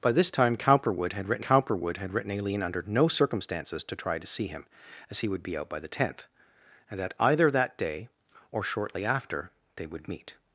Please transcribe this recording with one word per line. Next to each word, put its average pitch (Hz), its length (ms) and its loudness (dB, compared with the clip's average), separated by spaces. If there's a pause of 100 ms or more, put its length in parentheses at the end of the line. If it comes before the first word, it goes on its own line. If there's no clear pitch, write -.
By 123 100 4
this - 200 4
time, 120 260 4
Cowperwood 101 560 4
had 98 160 -4
written 110 160 -2
Cowperwood 92 580 2
had 95 160 -8
written 104 160 -2
Aileen 101 320 -2
under 90 240 -4
no 120 220 4
circumstances 90 760 -2
to - 120 -8
try 82 240 -2
to 80 60 -10
see - 200 -2
him, 78 200 -10 (440)
as 104 100 -2
he 110 80 -2
would 92 140 -2
be 87 160 -6
out 76 100 -6
by 78 120 -6
the 78 80 -12
tenth, - 380 -2 (640)
and 98 100 -8
that 95 180 -4
either 151 320 6
that 127 260 0
day, 80 320 -4 (440)
or 107 100 -2
shortly 101 420 -4
after, 104 460 -2 (260)
they 80 120 -8
would 80 200 -10
meet. - 280 -10 (180)